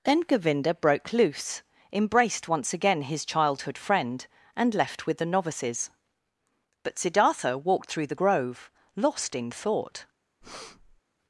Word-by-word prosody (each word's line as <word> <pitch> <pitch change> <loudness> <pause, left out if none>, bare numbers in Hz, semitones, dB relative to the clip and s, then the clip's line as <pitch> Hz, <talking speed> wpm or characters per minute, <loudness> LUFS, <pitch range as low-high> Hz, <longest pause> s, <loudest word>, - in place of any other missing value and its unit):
Then 285 +5 +4
Govinda 165 - +1
broke 155 +2 +1
loose, 230 - +1 0.3
embraced 215 0 +3
once 165 -2 -1
again 185 -4 +2
his 145 +1 -5
childhood 145 -3 0
friend 130 -11 -1 0.3
and 235 0 +2
left 200 - -1
with 160 +1 -2
the 165 - 0
novices. 160 -10 -2 0.9
But - - -6
Siddhartha 125 +1 +3
walked 185 +7 0
through 155 -3 -3
the 150 - -6
grove, 150 -9 0 0.2
lost 285 +9 -1
in 120 -1 -5
thought. 215 - -4
165 Hz, 130 wpm, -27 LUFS, 140-200 Hz, 0.9 s, Then